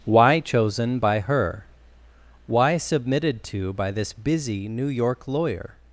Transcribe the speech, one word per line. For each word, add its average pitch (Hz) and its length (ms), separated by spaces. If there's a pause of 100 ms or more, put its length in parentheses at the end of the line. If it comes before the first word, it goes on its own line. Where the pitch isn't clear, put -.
Why 120 340
chosen 117 600
by 107 220
her? 104 460 (800)
Why 123 300
submitted 139 680
to 95 280
by 98 180
this 101 220
busy 113 560
New 117 180
York 123 400
lawyer? 135 520 (140)